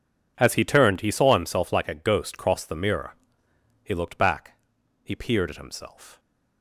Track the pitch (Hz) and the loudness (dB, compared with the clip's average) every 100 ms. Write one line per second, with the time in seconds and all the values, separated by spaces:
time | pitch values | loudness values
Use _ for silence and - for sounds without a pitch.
0 | _ _ _ - 120 - 110 147 117 92 | _ _ _ 2 2 2 2 4 4 2
1 | 107 - 135 107 85 95 87 95 - 76 | -4 2 4 4 2 -4 0 -2 -2 -6
2 | - 98 - - 95 90 - 80 101 87 | -2 -2 -2 -4 -2 -2 -4 -6 -4 -4
3 | - _ _ _ _ _ _ _ - 87 | -8 _ _ _ _ _ _ _ -8 -6
4 | 85 - 95 73 - _ _ _ _ _ | -6 0 0 0 -10 _ _ _ _ _
5 | - 101 - 110 85 71 69 - - _ | -12 -10 -4 -2 -4 -8 -16 -16 -18 _
6 | - _ _ _ _ _ | -20 _ _ _ _ _